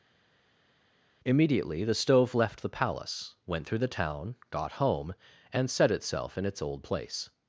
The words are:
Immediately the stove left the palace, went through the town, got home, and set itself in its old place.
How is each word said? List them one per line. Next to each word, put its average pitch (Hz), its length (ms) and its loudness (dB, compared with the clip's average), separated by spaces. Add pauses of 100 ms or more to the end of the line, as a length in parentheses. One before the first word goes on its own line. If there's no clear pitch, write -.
(1200)
Immediately 127 600 4
the 110 100 0
stove 127 400 4
left 113 280 2
the 98 60 -4
palace, - 680 -4 (120)
went 80 200 -4
through 113 120 -2
the 123 100 0
town, 80 460 -4 (160)
got 76 220 -4
home, 85 420 0 (380)
and 127 180 0
set 139 200 4
itself 82 480 -4
in 98 60 -2
its 98 180 -4
old 71 220 -6
place. - 480 -8 (200)